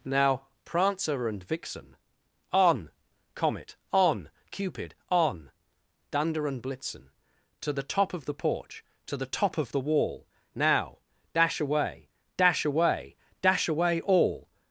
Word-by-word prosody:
now, 135 0 +3 0.2
Prancer 175 -8 0
and 105 -4 -5
Vixen! 160 - -7 0.6
On! - - +4 0.5
Comet, - - -2 0.2
on! 185 -5 +3 0.2
Cupid, 195 -2 -6
on! 140 - +1 0.6
Dunder 155 +1 0
and 135 -4 -4
Blitzen 130 - -7 0.5
To 150 - -1
the 140 -1 -3
top 195 +8 +1
of 170 -6 -6
the 145 - -3
porch, 140 - -4 0.2
to - - -4
the 135 -1 -4
top 180 +9 -1
of 145 -6 -2
the 140 - 0
wall! 150 +3 0 0.3
Now, - - +2 0.4
dash 165 0 +4
away, 150 0 -1 0.3
dash 180 -4 +5
away, 150 - +1 0.3
dash 185 0 +4
away 170 +1 +2
all!" 190 -3 +2
150 Hz, 130 wpm, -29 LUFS, 135-175 Hz, 0.6 s, dash